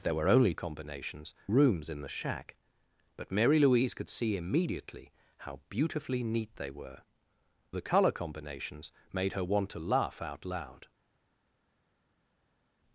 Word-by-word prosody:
There 80 - 0
were 80 0 +1
only 120 -9 +7
combinations 75 -2 -8
rooms 105 - +4
in 75 -3 -6
the 70 - -8
shack, - - -5 0.6
but - - -10
Mary 120 +11 +5
Louise 130 -3 +5
could - - -7
see 110 -4 +1
immediately 140 - -2 0.3
how 70 -1 -11
beautifully 130 0 -1
neat 110 -1 -2
they 70 -1 -6
were, 70 -1 -13 0.7
the - - -6
color - - +6
combinations 75 -1 -8 0.2
made 95 0 -1
her 95 - -2
want 100 +2 +1
to - - -8
laugh 80 - 0
out 75 +2 -7
loud. 85 -9 -7
90 Hz, 135 wpm, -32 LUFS, 75-115 Hz, 0.7 s, only